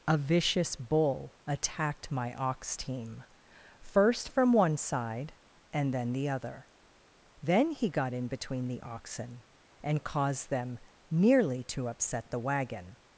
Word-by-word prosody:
A 155 Hz, +1 st, +5 dB
vicious 170 Hz, +3 st, +3 dB
bull 145 Hz, +1 st, 0 dB
attacked 150 Hz, +1 st, -2 dB
my 125 Hz, -3 st, -3 dB
ox 130 Hz, 0 st, -3 dB
team, 115 Hz, -4 st, -7 dB, 0.6 s
first 210 Hz, +4 st, +4 dB
from 255 Hz, -2 st, +5 dB
one 180 Hz, -9 st, +6 dB
side 120 Hz, +2 st, -3 dB, 0.4 s
and 140 Hz, -3 st, 0 dB
then 120 Hz, -1 st, -2 dB
the 135 Hz, +3 st, -1 dB
other. 135 Hz, -2 st, -6 dB, 0.8 s
Then 230 Hz, -, +4 dB
he 255 Hz, -7 st, -1 dB
got 140 Hz, -5 st, -1 dB
in 125 Hz, 0 st, -3 dB
between 130 Hz, 0 st, -5 dB
the 125 Hz, -1 st, -6 dB
oxen 120 Hz, +1 st, -10 dB, 0.4 s
and 150 Hz, +1 st, 0 dB
caused 140 Hz, -2 st, -1 dB
them 125 Hz, -3 st, -3 dB, 0.3 s
nearly 170 Hz, -, +5 dB
to 125 Hz, -2 st, -4 dB
upset 115 Hz, 0 st, -3 dB
the 125 Hz, -, -2 dB
wagon. 120 Hz, -8 st, -3 dB
135 Hz, 135 wpm, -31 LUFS, 125-155 Hz, 0.8 s, one